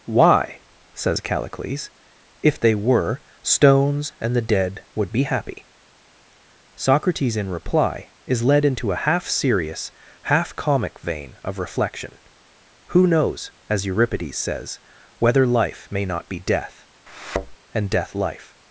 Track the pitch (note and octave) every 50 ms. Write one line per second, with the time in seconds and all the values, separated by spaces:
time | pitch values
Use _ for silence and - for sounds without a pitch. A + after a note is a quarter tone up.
0 | _ - A2 A#2 D3+ F3 C#3 E2+ - - - - - _ _ _ _ _ _ -
1 | - G2+ - G2+ - - G2+ D2+ A#1 - - - - - B2+ D3 - - _ _
2 | _ _ _ _ _ _ _ _ - D#3 - - - A2+ G#2+ G#2 G#2 A#2 B2+ G#2
3 | E2+ F2 B2+ - - - - _ - - - - - C#3 C#3 C3+ C#3 C#3+ C#3+ C#3+
4 | D3 - - _ - A#2+ B2 B2 A2 A2+ A2 F#2+ F#2+ F#2 G2 - - _ _ G#2+
5 | G#2 F2+ - B2+ C#3 - C#3+ A2 - - - - - _ _ _ _ _ _ _
6 | _ _ _ _ _ _ _ _ _ _ _ _ _ _ _ - - - C3+ D3+
7 | - F#3 E3 - C#3 B2 G#2+ G#2+ G2+ F#2+ F2+ E2+ - - - D#3+ C3 F2+ - -
8 | - - _ _ _ - C3 A2+ A#2 B2+ C#3+ D3 C#3+ C#3+ C3 - - G#2 F2+ -
9 | - D3 D#3+ F3+ - - - - - C3+ A2+ F#2+ D#2+ D#2 D#2 - - - _ -
10 | - - - _ - - D3 D#3+ E3 - - - - D3+ C#3+ B2+ G#2 F2 _ -
11 | - F2 E2 D2+ C#2+ B1+ - - - - F#2+ G2 F2+ - - B2+ G#2+ F#2+ - -
12 | - - - - _ - _ _ _ _ _ _ _ _ _ _ _ - - F3+
13 | F#3 F3 E3+ D#3+ C3+ F#2 C#2 - - - _ _ _ - G#2+ G2+ F#2 G2 F#2 G2+
14 | A#2 - - - F2 C#2+ C2 - - - D2+ B1+ A#1 - - - _ - - -
15 | - _ _ _ A#2 A#2 A#2+ C3+ C3 B2 A#2+ A#2+ G#2 D#2+ - - - - G2+ G2
16 | G2+ F#2 F2+ E2+ - _ F#2+ E2+ F2+ - G2+ E2 - - - - - _ _ _
17 | _ - - - - - - - - - - _ _ _ - A2+ G#2 G2 G#2+ F#2
18 | E2+ - - G2+ G2 E2+ - - - - - _ _ _